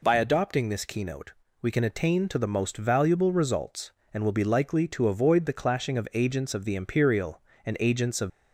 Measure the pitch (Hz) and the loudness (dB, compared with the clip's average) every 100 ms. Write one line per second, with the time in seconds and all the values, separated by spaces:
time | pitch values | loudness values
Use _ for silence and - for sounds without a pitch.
0 | - 117 113 151 196 143 117 101 - 107 | 2 2 2 0 0 -2 -2 -4 -6 -8
1 | 92 71 - - _ _ 120 123 113 - | -8 -8 -14 -20 _ _ -2 0 -2 0
2 | 165 180 196 127 107 101 95 - 107 127 | 0 0 0 -2 0 0 -2 -2 0 2
3 | 156 175 185 180 143 95 62 - - _ | 4 2 2 2 0 -2 -4 -12 -16 _
4 | _ 107 107 104 104 120 143 165 165 - | _ -2 0 2 2 2 2 0 0 0
5 | 113 98 139 170 151 - 127 127 - 127 | 0 4 4 4 2 -2 -2 -2 -2 -4
6 | 104 113 127 131 131 107 104 98 92 156 | -2 -2 0 -2 -4 -6 -4 -4 -2 2
7 | 147 107 85 - _ _ - 107 117 120 | 4 4 -2 -10 _ _ -8 0 0 0
8 | 120 - 98 _ _ | -2 -2 -6 _ _